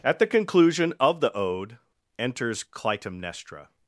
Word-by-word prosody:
At - - +2
the 225 - +5
conclusion 175 -6 +3
of 155 +5 +3
the - - +2
ode 95 +3 -5 0.4
enters 120 -2 -4
Clytemnestra. 100 -6 -8
120 Hz, 125 wpm, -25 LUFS, 100-170 Hz, 0.4 s, the